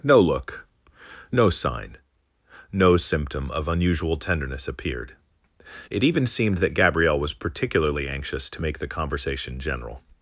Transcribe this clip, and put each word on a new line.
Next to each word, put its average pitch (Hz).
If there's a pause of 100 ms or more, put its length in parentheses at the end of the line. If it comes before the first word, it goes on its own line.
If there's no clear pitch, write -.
No 139
look, 76 (640)
no 120
sign, 58 (720)
no 92
symptom 73
of 76
unusual 85
tenderness 71
appeared. 60 (720)
It -
even 151
seemed 107
that 76
Gabrielle 82
was 71
particularly 76
anxious 69
to -
make 78
the 76
conversation 71
general. 62 (200)